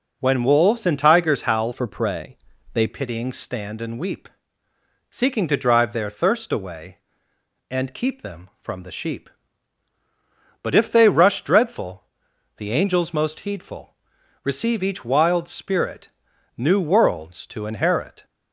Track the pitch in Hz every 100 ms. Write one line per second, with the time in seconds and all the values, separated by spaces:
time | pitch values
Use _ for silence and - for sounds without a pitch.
0 | _ _ 131 131 123 147 185 233 185 147
1 | 151 175 160 139 - 113 113 - 120 -
2 | 107 87 80 - - - - 120 110 -
3 | 123 113 123 - - 117 104 110 113 117
4 | 185 143 - _ _ _ _ _ _ _
5 | _ - 247 240 165 139 123 117 117 113
6 | 107 - 180 233 - 123 95 82 85 -
7 | _ _ _ _ _ _ _ 131 127 -
8 | 254 262 101 82 92 _ - 95 90 -
9 | 165 135 - _ _ _ _ _ _ _
10 | _ _ _ _ _ _ 113 156 214 226
11 | 220 143 190 - - 185 240 - 92 92
12 | _ _ _ _ _ _ 104 123 196 180
13 | 170 156 151 - 202 202 - 85 - _
14 | _ _ _ _ 139 - 233 226 190 190
15 | 117 139 160 175 160 - - 185 104 -
16 | - _ _ _ _ - 135 202 156 202
17 | 185 85 80 - - 113 104 107 170 160
18 | 73 - _ _ _